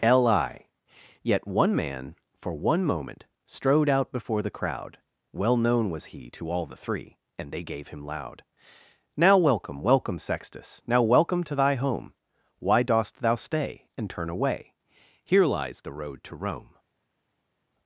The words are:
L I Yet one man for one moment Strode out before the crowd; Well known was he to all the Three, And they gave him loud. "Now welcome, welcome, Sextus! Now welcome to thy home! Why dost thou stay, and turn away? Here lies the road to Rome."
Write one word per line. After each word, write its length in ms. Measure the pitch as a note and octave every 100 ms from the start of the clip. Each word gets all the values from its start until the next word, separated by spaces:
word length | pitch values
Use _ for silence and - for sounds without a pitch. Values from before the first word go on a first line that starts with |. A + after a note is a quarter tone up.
L 240 | A2+ B2+
I 400 | A#2+ G2 C2 A1+ _ _ _ - - _
Yet 240 | A#2 G2+
one 300 | G2+ G2 F#3
man 400 | F3+ D2+ C2+ C2+ - _
for 200 | _ -
one 280 | D2+ F#2+ E3+
moment 420 | F3 E2+ C2 G1+ - _
Strode 440 | _ - C3+ D3+ C#3+
out 240 | C3+ C3
before 280 | B2 - G#2+
the 80 | F#3+
crowd; 500 | - E2+ C2 G1+ - _ _ _
Well 240 | E2 G#2 B2
known 320 | A#2 A#2+ G#2+
was 160 | D#2+
he 240 | - C#2 A#1+
to 180 | - D#2+
all 160 | F2
the 120 | D#2 C2
Three, 400 | - G2 - _ _ -
And 140 | D2
they 100 | F2
gave 280 | E2 D2 D2
him 140 | D2+
loud. 400 | C#2+ D2+ B1 - _ _ - - _ _ _
"Now 220 | - F3 G3
welcome, 460 | D#3+ A2 - C#2+
welcome, 340 | F2+ C3 - F2
Sextus! 640 | - E2+ - - - - -
Now 160 | B2
welcome 400 | A2+ B2+ E3+ F3
to 120 | F3
thy 200 | C#3 C#3
home! 400 | C3 C3+ E2+ G#1+ _ _ _ _ _
Why 240 | F#2 A2+
dost 400 | B2 A2+ A2 _
thou 140 | A#2+
stay, 540 | A#2 - D#3 C3 - _
and 140 | - G#2
turn 220 | - E2+
away? 420 | F2 C3+ G2 - _ _ _ _ _
Here 220 | _ G3
lies 360 | E3 F2 C2+ B1+
the 120 | -
road 300 | C#2+ D2 C2+
to 120 | -
Rome." 380 | D2+ G2 C#2+ A1+ _ _ _ _ _ _ _ _ _ _ _